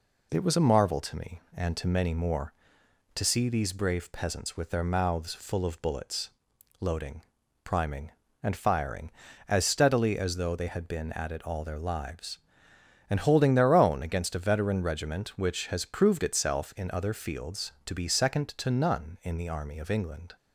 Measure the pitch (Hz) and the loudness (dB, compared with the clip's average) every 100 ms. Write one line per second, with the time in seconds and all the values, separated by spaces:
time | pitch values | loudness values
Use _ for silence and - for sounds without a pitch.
0 | _ _ _ - - 165 143 107 101 73 | _ _ _ 0 2 4 6 6 6 0
1 | - 80 80 87 _ - 87 85 90 90 | -4 -10 -10 -14 _ -4 -2 0 2 2
2 | 90 80 87 78 71 _ _ _ _ _ | 2 0 0 0 -4 _ _ _ _ _
3 | _ - 98 120 123 113 101 98 98 90 | _ -4 0 0 2 0 0 0 0 0
4 | - - 85 98 - - 82 87 87 92 | -4 -6 -4 -4 -8 -8 -4 -2 2 2
5 | 90 85 82 - - 101 90 80 82 69 | 2 0 -4 -12 -4 -2 -2 -2 -2 -4
6 | - - - _ _ _ _ _ 95 80 | -6 -8 -8 _ _ _ _ _ -4 -2
7 | 69 80 _ _ _ _ - 90 78 69 | -6 -12 _ _ _ _ -2 -2 0 -4
8 | 73 _ _ _ 110 95 107 87 69 53 | -12 _ _ _ -4 0 2 2 0 -6
9 | 78 - - - - 101 - - 143 131 | -12 -16 -20 -20 0 2 2 4 4 6
10 | 113 101 92 87 87 85 87 90 82 82 | 2 2 -2 0 -2 -2 -4 -6 -6 -6
11 | 80 82 80 80 80 78 78 76 85 82 | -6 -6 -6 -8 -6 -6 -6 -6 -4 -4
12 | 67 82 - - _ _ _ - _ _ | -6 -10 -12 -14 _ _ _ -20 _ _
13 | _ 98 - 151 143 127 127 170 104 69 | _ 0 4 6 6 6 6 8 6 2
14 | 82 92 87 90 95 104 101 98 85 78 | -2 -2 -2 -4 0 2 2 0 0 -2
15 | 78 82 104 - 92 - - 90 - - | -4 -6 -6 -2 -2 -2 -4 -4 -6 4
16 | 202 180 - - 76 69 - - 92 90 | 4 4 0 0 0 -2 -4 -8 -4 -2
17 | 101 110 - 67 69 98 - _ - 85 | -4 -4 -6 -6 -8 -8 -10 _ -8 -6
18 | 87 - 131 147 147 - 131 123 165 80 | -2 2 2 0 -4 -4 -2 2 2 0
19 | 76 90 87 82 85 80 73 78 76 107 | -6 -10 -6 -4 -4 -6 -6 -8 -2 -2
20 | 85 76 87 - _ | -2 -8 -16 -20 _